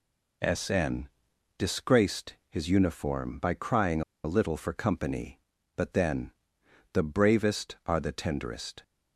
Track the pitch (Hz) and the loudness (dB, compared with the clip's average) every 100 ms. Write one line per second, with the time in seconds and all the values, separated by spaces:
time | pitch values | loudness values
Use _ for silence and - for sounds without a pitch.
0 | _ _ _ _ 87 87 - 95 73 64 | _ _ _ _ -2 -2 0 0 0 -2
1 | 67 _ _ _ _ _ 101 - - 123 | -8 _ _ _ _ _ -4 -4 4 4
2 | 95 - - - _ 90 80 98 90 - | 4 -2 -12 -20 _ -6 2 4 4 0
3 | 71 69 64 69 87 82 - 117 95 80 | -4 -4 -6 -4 -4 -4 0 0 2 0
4 | 76 _ 80 98 92 76 - - 107 87 | -4 _ -2 0 0 -2 -6 -2 -2 0
5 | 69 65 - - _ _ _ - 87 - | -2 -4 -8 -14 _ _ _ -6 -2 2
6 | 85 67 60 _ _ _ _ _ _ 98 | 2 0 -6 _ _ _ _ _ _ -2
7 | 78 85 104 113 104 104 - - - 82 | 0 4 4 6 2 -2 -10 -10 -2 0
8 | 73 - 90 71 58 57 - - _ _ | -2 -4 -4 -4 -6 -10 -12 -14 _ _
9 | _ | _